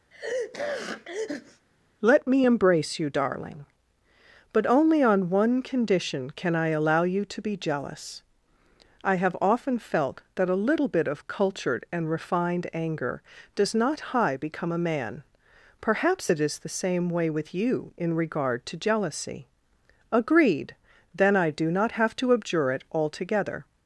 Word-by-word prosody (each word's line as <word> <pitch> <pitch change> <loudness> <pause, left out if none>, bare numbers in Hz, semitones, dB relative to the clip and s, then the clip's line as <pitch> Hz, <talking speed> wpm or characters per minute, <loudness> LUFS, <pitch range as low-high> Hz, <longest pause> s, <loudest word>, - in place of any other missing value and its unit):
"Let 270 +6 +6
me 260 0 +5
embrace 185 - +4
you, 155 -3 -1
darling." 145 +2 -4 0.9
"But 220 - +3
only 305 +4 +6
on 195 -6 +4
one 225 +7 +3
condition 180 - -1
can 170 +2 -2
I 160 0 +1
allow 155 +1 +3
you 190 +3 0
to 225 - -9
be 210 -2 -4
jealous. 145 -5 -6 0.8
I 195 -1 +3
have 185 0 0
often 235 +6 +2
felt - - -3
that 185 -2 0
a 185 - +2
little 275 +8 +1
bit 165 -3 +1
of 145 +3 -5
cultured 195 -2 -2
and 165 -2 -3
refined 175 +1 -2
anger 160 -1 -4 0.3
does 205 +1 +1
not 250 +7 +1
high 220 - +2
become 170 +5 -6
a 170 - -2
man. 150 - -3 0.6
Perhaps 310 - +1
it 175 -6 +2
is 150 -1 -1
the 165 - -12
same 180 -2 -1
way 170 -1 0
with 155 +1 -5
you 220 +7 -2
in 170 -1 -1
regard 145 -7 -2
to - - -8
jealousy." 200 -4 -2 0.6
"Agreed! 310 +9 +4 0.4
Then 195 +2 +5
I 175 -5 +3
do 160 +2 -2
not 205 +6 +1
have 225 +2 +1
to 255 -2 +2
abjure 180 - +1
it 130 0 -4
altogether." 180 +6 -2
185 Hz, 145 wpm, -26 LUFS, 160-220 Hz, 0.9 s, Let